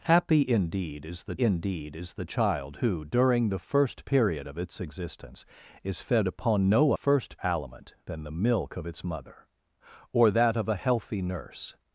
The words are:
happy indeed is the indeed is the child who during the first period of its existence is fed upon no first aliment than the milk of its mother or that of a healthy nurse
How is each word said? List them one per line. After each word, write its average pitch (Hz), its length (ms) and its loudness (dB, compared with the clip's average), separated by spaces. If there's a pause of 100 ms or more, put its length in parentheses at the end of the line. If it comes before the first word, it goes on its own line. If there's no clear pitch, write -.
happy 160 420 4
indeed 87 580 0
is 85 200 -8
the 92 140 -4
indeed 87 580 0
is 87 200 -10
the 90 100 -6
child 80 540 -2
who 90 280 0
during 120 440 2
the 95 100 0
first - 480 0
period 95 400 2
of 73 100 -8
its 90 240 -6
existence 82 640 -8 (380)
is 95 180 -4
fed 110 260 2
upon 98 400 0
no 120 260 4
first - 520 0
aliment 80 500 -4 (120)
than 78 180 -6
the 76 80 -8
milk 92 440 0
of 85 120 -6
its - 160 -10
mother 78 420 -8 (680)
or 117 200 6
that 117 240 4
of 107 120 0
a 107 60 0
healthy 110 480 -2
nurse 90 540 -6 (180)